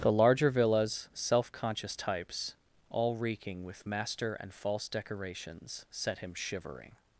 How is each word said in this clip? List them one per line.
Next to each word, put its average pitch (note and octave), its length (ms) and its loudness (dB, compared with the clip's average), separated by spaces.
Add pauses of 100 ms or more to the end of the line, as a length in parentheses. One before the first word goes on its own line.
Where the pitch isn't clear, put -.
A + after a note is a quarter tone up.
The A2 100 6
larger B2+ 380 8
villas A2 640 4
self - 380 2
conscious - 440 -4
types - 600 -6 (340)
all A#2 260 2
reeking G#2 480 -4
with F#2 220 -10
master G#2 480 -2
and F#2+ 180 -10
false - 380 -2
decorations F#2+ 1000 -8
set - 280 -4
him F2+ 160 -10
shivering. D2 580 -8 (280)